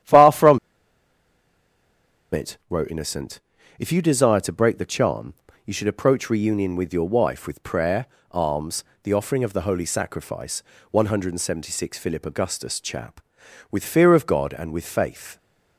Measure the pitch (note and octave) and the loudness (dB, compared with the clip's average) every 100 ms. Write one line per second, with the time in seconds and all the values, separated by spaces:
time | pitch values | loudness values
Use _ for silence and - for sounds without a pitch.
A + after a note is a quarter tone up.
0 | - D3 D3 - D#3 C3 _ _ _ _ | 8 8 8 8 6 6 _ _ _ _
1 | _ _ _ _ _ _ _ _ _ _ | _ _ _ _ _ _ _ _ _ _
2 | _ _ _ D#2+ - - _ E2+ - D#2+ | _ _ _ -6 -6 -14 _ -4 -4 -6
3 | D2+ D#2 C2+ - _ _ _ _ A2+ F3 | -6 -8 -10 -16 _ _ _ _ -2 0
4 | E3 C3 B2+ G#2 - E2 A2+ - F2+ - | 2 4 4 4 0 0 0 2 -8 0
5 | A#2 A1+ A1+ - _ _ - G2 G#2 - | 0 0 -10 -18 _ _ -10 -4 -4 0
6 | C3+ C3 - A2 G#2+ G#2 F#2+ F2+ F2+ F2 | 2 2 0 -2 0 0 -2 -2 -2 -2
7 | E2+ A#2 E2+ B1+ - - - F2+ E2 G2+ | 0 0 0 -4 -12 -12 -6 -2 -2 -2
8 | B2+ _ _ F2 D#2 D2 D#2+ - - _ | -6 _ _ -4 -2 -4 -6 -10 -12 _
9 | G#2 G2+ - C3+ A#2 G2 F#2 F#2 E2 - | -2 -2 -2 -4 -2 -4 -2 -4 -4 -6
10 | - E2 - - B1+ - _ - _ G#2 | -6 -10 -10 -12 -10 -12 _ -20 _ 0
11 | G#2+ G#2+ F#2 F2 - E2 D#2 - F2 - | 0 0 -2 -6 -4 -6 -6 -8 -8 -6
12 | F2+ D#2 D#2 C#2+ F#2+ - - - - C2+ | -6 -6 -6 -4 -4 -6 -8 -8 -8 -10
13 | A1+ - _ _ - - - G2+ - D#3+ | -12 -20 _ _ -20 -20 -6 -6 0 4
14 | F3 E3 - D2 C#2 B1+ E2 E2 - - | 6 6 4 -2 -2 -8 -8 -8 -4 -4
15 | D#2 - - - _ _ _ | -4 -6 -20 -20 _ _ _